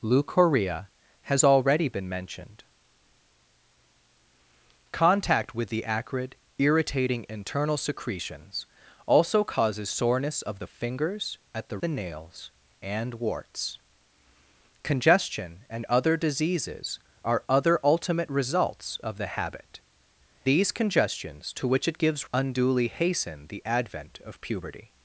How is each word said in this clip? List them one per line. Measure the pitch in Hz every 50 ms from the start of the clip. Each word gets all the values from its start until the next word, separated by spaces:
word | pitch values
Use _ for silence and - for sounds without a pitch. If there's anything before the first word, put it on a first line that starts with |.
| -
Leucorrhea | 110 117 139 147 - - 180 180 170 151 117 98 92 82 82 101 - _ _ _ _ _ _ _
has | - 139 143 143
already | 139 139 135 123 135 143 160 170
been | 123 - 101 95 92
mentioned. | 92 92 92 - - - 87 - 104 - _ _ _ _ _ _ _ _ _ _ _ _ _ _ _ _ _ _ _ _ _ _ _ _ _ _ _ _ _ _ _ _ _ _ _ _ _ _ _ _ _ _ _ _ _ _
Contact | - - 165 170 196 202 190 - 151 117 110 - -
with | 110 117 -
the | 113 110 -
acrid, | 113 110 110 - - - 127 127 131 - _ _ _ _
irritating | - 139 143 156 160 156 - - 139 127 127 127 120 - -
internal | 110 104 98 - - 143 147 156 151
secretions | - - - - - - 123 101 90 - - 82 73 76 95 - - - _ _ _ - - - _ -
also | - 123 147 170 - - 214 208
causes | - - - 113 110 104 107 104 -
soreness | - - 127 117 123 131 135 147 - -
of | - - 104
the | 95 90
fingers | - - - 131 120 127 127 147 175 202 214 - - - - _ _ -
at | 113 - _
the | - 98
the | 175
nails, | 165 156 120 98 87 80 78 82 82 - - - - _ _ _ _ _ _
and | - 95 101 110 117 123 117
warts. | 113 120 107 85 76 - _ - - - - - - _ _ _ _ _ _ _ _ _ _ _ _ _ _ _ _ _ _ _ _ -
Congestion | - 147 131 - 160 170 196 - - - - 95 85 85 95 - _
and | 110 117 110 -
other | 120 127 135 156 165
diseases | 156 160 156 139 - 151 170 180 160 - - - - - - - - _ _ _ _ -
are | 107 120 117 - -
other | 131 139 131 165 170 - -
ultimate | 143 156 170 - - 165 165 165 156
results | 135 139 127 123 147 175 143 85 - - - - - - -
of | 113 104
the | 101 104
habit; | - - - 90 - - - - _ - - _ _ _ _ _ _ _ _ _ _ _ _ _
these | 131 135 170 202 -
congestions | - - 220 208 - 151 110 98 - - - 85 73 73 - - -
to | - -
which | 123 127 131 -
it | 170 156
gives | _ 160 156 151 143 - -
unduly | - 131 135 135 123 127 127 127 131 127 123
hasten | 113 - - 170 180 175 - - - 78 73 73 -
the | 101 101 _
advent | 110 117 123 127 - - 80 76 - - -
of | - 110 104 -
puberty. | - - 113 95 82 80 - - 110 _ _ _